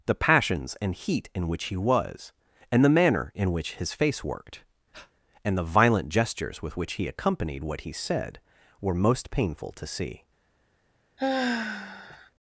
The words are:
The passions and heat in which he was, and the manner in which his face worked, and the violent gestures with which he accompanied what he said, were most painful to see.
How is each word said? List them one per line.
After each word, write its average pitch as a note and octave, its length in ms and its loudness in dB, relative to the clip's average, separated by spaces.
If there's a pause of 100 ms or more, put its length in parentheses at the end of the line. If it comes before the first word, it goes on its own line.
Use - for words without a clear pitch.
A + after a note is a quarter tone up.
The A2 100 2
passions G2 640 2
and F#2+ 140 -2
heat - 380 -2
in F2 140 -2
which E2 180 -2
he F#2+ 120 -6
was, G2+ 560 -2 (380)
and A#2+ 120 8
the C#3+ 60 8
manner D3+ 460 4
in F#2+ 160 2
which E2 240 -2
his - 180 -4
face - 320 -2
worked, - 400 -10 (800)
and F#2+ 140 0
the F2+ 60 0
violent F2+ 460 4
gestures F#2 520 -2
with D#2 160 -8
which E2+ 160 -4
he F#2 140 -4
accompanied D2+ 560 -4
what D2+ 180 -6
he D2 120 -10
said, - 460 -6 (420)
were G2 120 -2
most G#2+ 380 2
painful F2+ 420 -2
to - 140 -12
see. - 380 -8 (2250)